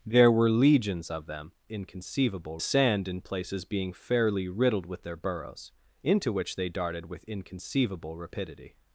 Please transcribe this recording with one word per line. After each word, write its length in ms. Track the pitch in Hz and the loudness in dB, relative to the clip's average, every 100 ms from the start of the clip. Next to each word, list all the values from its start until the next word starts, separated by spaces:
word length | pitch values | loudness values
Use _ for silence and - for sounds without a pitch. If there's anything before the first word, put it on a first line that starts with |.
There 260 | 110 120 120 | 4 8 8
were 180 | 113 113 | 8 4
legions 640 | 113 139 143 101 90 82 | 6 6 6 2 -6 -6
of 160 | 80 78 | -8 -8
them, 240 | 76 78 _ _ | -10 -10 _ _
inconceivable 920 | 107 95 92 - - 127 95 82 80 | -10 -8 -12 -6 0 0 0 -8 -6
sand 480 | - 135 131 104 92 | 0 2 4 2 -2
in 140 | 92 | -6
places 420 | - 95 92 98 | -6 -6 -4 -6
being 280 | - 101 92 | -4 -4 -4
fairly 560 | - - 123 110 101 92 | -8 -2 2 2 0 -2
riddled 380 | 95 127 107 85 | 0 2 2 -4
with 160 | 90 | -10
their 140 | 85 85 | -8 -4
burrows, 560 | 95 87 - - - _ _ _ | -4 -4 -8 -14 -18 _ _ _
into 280 | 131 110 120 | 0 2 2
which 240 | 95 90 - | 0 -2 -4
they 120 | 92 | -4
darted 380 | 92 87 85 85 | -2 -4 -4 -8
with 180 | 85 | -12
inconceivable 920 | - 104 - 92 - 135 117 90 80 82 | -8 -8 -8 -12 -4 0 0 -2 -8 -10
rapidity. 600 | 85 - 90 71 - _ _ | -8 -8 -8 -10 -18 _ _